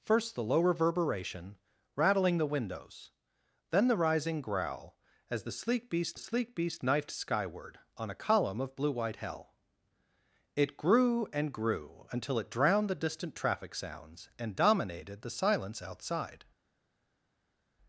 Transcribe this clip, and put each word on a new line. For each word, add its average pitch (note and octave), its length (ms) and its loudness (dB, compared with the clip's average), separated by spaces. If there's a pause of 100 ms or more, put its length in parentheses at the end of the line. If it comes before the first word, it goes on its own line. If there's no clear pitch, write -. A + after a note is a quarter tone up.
First A3+ 320 0
the A#2+ 100 -2
low C3 180 4
reverberation, D3+ 960 0 (380)
rattling F3+ 440 4
the D#3 80 4
windows, A#2 640 -4 (580)
then G#3+ 180 4
the A#3+ 100 2
rising D#3+ 440 2
growl E2+ 560 -4 (320)
as A#2 140 -2
the A#2 100 -6
sleek - 400 -2
beast E3 260 -2
sleek - 400 -4
beast E3+ 260 -2
knifed C#3+ 300 0
skyward F2+ 680 -4 (200)
on A2 120 -4
a G2 60 -8
column B2+ 460 2
of C3 140 -6
blue C#3+ 160 0
white A2+ 260 -4
hell. - 360 -10 (1000)
It C#3+ 220 0
grew A#3 560 4
and D3 180 0
grew F#2+ 600 -2
until A#2+ 280 -2
it - 100 -4
drowned F#3+ 400 2
the F3+ 60 -2
distant D#3 400 -6
traffic G2 400 -2
sounds D#2 540 -10 (100)
and A2 160 -2
dominated G#2 680 2
the A#2 80 -8
silence C#3 520 -2
outside. F#2+ 640 -8 (1400)